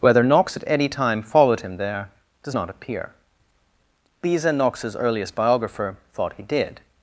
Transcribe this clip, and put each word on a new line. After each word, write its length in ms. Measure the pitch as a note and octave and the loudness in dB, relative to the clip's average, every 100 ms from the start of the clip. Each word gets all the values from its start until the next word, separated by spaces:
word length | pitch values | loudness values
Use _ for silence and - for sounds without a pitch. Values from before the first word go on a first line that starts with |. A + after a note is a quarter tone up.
Whether 220 | B2 A#2 | 6 6
Knox 340 | B2 D#3 F#3+ - | 6 4 2 -6
at 60 | - | -4
any 220 | D3 C#3+ | 0 0
time 320 | C#3 B2 A2 | -2 -2 -2
followed 400 | G#2+ D3+ C3+ A2+ | 2 4 4 2
him 160 | G2 F#2 | -4 -6
there 320 | G2+ G2+ G2 _ _ _ | -6 -6 -10 _ _ _
does 120 | D3 | -6
not 180 | C3 F2+ | -4 -4
appear. 400 | - - G#2+ - _ _ _ _ _ _ _ _ _ _ _ | -10 -10 -10 -10 _ _ _ _ _ _ _ _ _ _ _
Beza, 300 | F3 F3 D#3+ | -2 0 0
Knox's 440 | C#3+ B2+ - A#2 G#2 | 2 0 -2 -8 -2
earliest 380 | A#2+ A2 F#2+ | -2 -2 -4
biographer, 640 | - A2+ B2 G#2+ - G2+ F#2+ _ | -2 2 2 -2 -6 -8 -8 _
thought 200 | - F2 - | -6 -6 -6
he 60 | |
did. 380 | G#2 D3 E2+ - _ _ | -4 -4 -4 -8 _ _